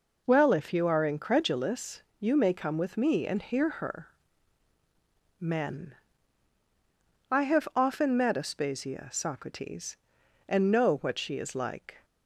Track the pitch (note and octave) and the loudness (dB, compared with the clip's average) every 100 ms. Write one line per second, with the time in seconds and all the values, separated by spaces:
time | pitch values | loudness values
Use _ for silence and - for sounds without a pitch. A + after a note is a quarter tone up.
0 | _ _ - C4 D4 E3+ - F3 E3+ D#3+ | _ _ 4 6 6 4 0 0 2 2
1 | D#3 D3 - C4 D#4+ B2+ C#3 B3 - - | 2 -2 0 0 2 -2 -2 -4 -10 -14
2 | _ _ G#3 D4 G3 F#3 D#3 D#3 F3+ - | _ _ 0 4 2 2 -2 -2 -2 0
3 | D4 G#3 G#2 G3 - B3 D#4 - C#3+ - | 0 0 0 -4 -2 0 0 -2 -8 -8
4 | - _ _ _ _ _ _ _ _ _ | -16 _ _ _ _ _ _ _ _ _
5 | _ _ _ _ E3 D#3+ D3 C3+ D#3+ - | _ _ _ _ -4 -4 -4 -8 -14 -20
6 | _ _ _ _ _ _ _ _ _ _ | _ _ _ _ _ _ _ _ _ _
7 | _ _ _ C4+ C#4 D#4 - - C4 - | _ _ _ 0 4 2 2 0 0 2
8 | D4 B3 B3 E3 D3+ - C#3+ C3+ C3+ C3 | 2 4 2 0 -4 -4 -4 -4 -8 -10
9 | - - E3+ E3 - - - E3+ - - | -8 -6 -6 -6 -12 -10 -10 -10 -12 -14
10 | _ _ _ _ - G3 F#3+ A3+ A#3 C#3+ | _ _ _ _ -2 2 4 4 4 2
11 | C#3+ - - C3+ - B2+ A#2+ - - - | -2 -4 -6 -6 -6 -6 -6 -8 -16 -20
12 | _ _ | _ _